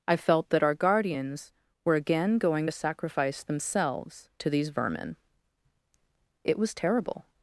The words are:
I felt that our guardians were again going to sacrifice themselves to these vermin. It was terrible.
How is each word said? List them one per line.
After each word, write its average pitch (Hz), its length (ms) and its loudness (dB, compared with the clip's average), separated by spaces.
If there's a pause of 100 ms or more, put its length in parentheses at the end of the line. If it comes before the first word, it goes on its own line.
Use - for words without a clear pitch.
I 170 80 4
felt 160 340 2
that 156 140 4
our 151 120 4
guardians 165 760 0 (320)
were 165 120 4
again 165 420 2
going 160 300 2
to 160 60 0
sacrifice 156 720 -4
themselves - 840 -4 (100)
to 147 120 -2
these 147 200 0
vermin. 113 460 -4 (1300)
It - 140 0
was 214 160 -2
terrible. - 500 -2 (180)